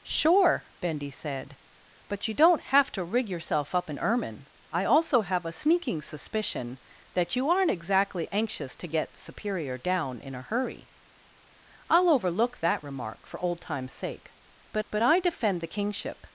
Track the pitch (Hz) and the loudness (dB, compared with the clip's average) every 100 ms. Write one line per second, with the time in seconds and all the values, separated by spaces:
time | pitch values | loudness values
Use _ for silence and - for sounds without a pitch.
0 | - - 311 370 339 135 - - 175 151 | -2 2 4 6 6 2 -4 -6 -4 -2
1 | 143 - 151 139 135 143 - - - - | -6 -6 -6 -6 -8 -16 -20 -20 -20 -20
2 | - 202 - 214 330 349 - 277 277 - | -8 -6 -4 6 6 6 4 2 2 -4
3 | 175 226 220 175 - 156 143 180 - 147 | -2 -2 -2 -6 0 0 2 -2 -2 -2
4 | 175 240 123 107 135 _ - 170 190 277 | 0 0 -2 -8 -16 _ -6 -2 4 2
5 | 320 247 185 185 175 - 302 339 277 165 | 4 0 2 -2 -2 -2 2 2 2 -4
6 | - 151 - 220 - 143 120 131 - - | -4 -10 -4 -4 -2 -4 -6 -8 -16 -20
7 | - 185 175 247 277 370 359 180 165 196 | -6 -2 0 0 2 2 2 0 0 0
8 | 196 - - 202 220 - 135 - 160 156 | 0 -4 -2 -2 -2 -4 -8 -8 -2 -2
9 | - - - - 208 190 139 127 180 185 | -2 -8 -16 -10 -6 -4 -4 -4 -2 -2
10 | 139 123 135 131 127 233 240 69 - - | -2 -6 -8 -10 -4 -2 -2 -6 -16 -20
11 | - - - _ - - - - - 339 | -20 -20 -20 _ -20 -20 -20 -20 2 4
12 | 359 269 185 175 240 - 165 202 143 139 | 6 4 2 2 0 2 0 0 -4 -6
13 | 113 - - - 180 170 - 143 127 - | -6 -8 -12 -4 -2 -2 -4 -4 -4 -6
14 | 175 - - - - - - 214 - 214 | -8 -8 -14 -20 -20 -20 -6 -6 -2 0
15 | 240 359 359 - 214 180 165 - 202 202 | 2 2 0 0 -2 0 -4 -2 -4 -4
16 | - - - | -8 -10 -16